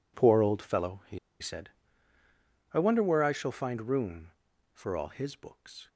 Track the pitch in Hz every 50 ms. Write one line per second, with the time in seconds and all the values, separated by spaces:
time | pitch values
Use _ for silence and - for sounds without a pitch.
0 | _ _ _ - - 120 107 110 107 104 104 101 - - - 92 87 92 95 98
1 | _ - - 90 _ _ _ _ - - 95 82 - - _ _ _ _ _ _
2 | _ _ _ _ _ _ _ _ _ _ _ _ _ _ - 156 170 214 233 226
3 | 208 185 160 151 147 147 143 - - 135 117 - 139 123 123 110 110 117 135 139
4 | 120 92 85 82 80 82 _ _ _ _ _ _ _ _ _ - - 104 90 80
5 | 73 - - - 135 143 - _ - - - _ _ - - - - _ _